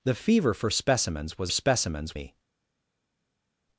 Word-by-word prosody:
The 130 -1 0
fever 225 0 +2
for 110 -2 -3
specimens 85 - 0
was 90 -2 -4
specimens 85 - 0
me. 70 -2 -13
90 Hz, 110 wpm, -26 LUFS, 80-130 Hz, -, fever